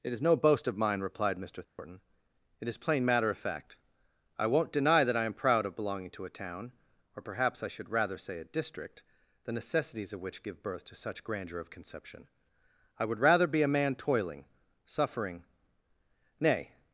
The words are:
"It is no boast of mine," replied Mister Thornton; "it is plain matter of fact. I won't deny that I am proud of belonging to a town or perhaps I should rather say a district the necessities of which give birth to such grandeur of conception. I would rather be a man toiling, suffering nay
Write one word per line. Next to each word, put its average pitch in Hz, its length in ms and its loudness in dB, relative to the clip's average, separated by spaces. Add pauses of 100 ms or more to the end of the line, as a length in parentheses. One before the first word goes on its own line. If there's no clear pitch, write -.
"It 127 100 -4
is 113 80 -6
no 165 140 8
boast 151 320 6
of 104 100 0
mine," 104 240 2
replied 98 360 0
Mister 92 240 -10
Thornton; 87 400 -14 (580)
"it 113 80 -6
is 117 120 -6
plain 143 260 0
matter 120 240 4
of 101 80 -2
fact. - 400 -6 (580)
I 110 120 0
won't 147 240 2
deny 147 320 4
that 117 140 2
I 113 80 0
am 107 100 -4
proud 120 280 4
of 98 120 -4
belonging 98 360 -4
to 98 140 -10
a 90 40 -10
town 98 440 -10 (420)
or 107 60 -10
perhaps 117 400 -2
I 107 60 -6
should - 240 -10
rather 101 260 0
say 87 220 -8
a 80 60 -10
district - 580 -8 (400)
the - 80 -8
necessities 113 600 -4
of 90 80 -10
which 92 220 -10
give 95 180 -8
birth 90 240 -8
to - 100 -18
such - 280 -10
grandeur 92 360 -6
of 82 100 -10
conception. - 600 -16 (680)
I 113 80 -2
would 110 140 -4
rather 170 280 6
be 151 140 2
a 143 60 4
man 143 280 2
toiling, 90 500 -2 (400)
suffering 98 580 -4 (960)
nay 143 360 0 (180)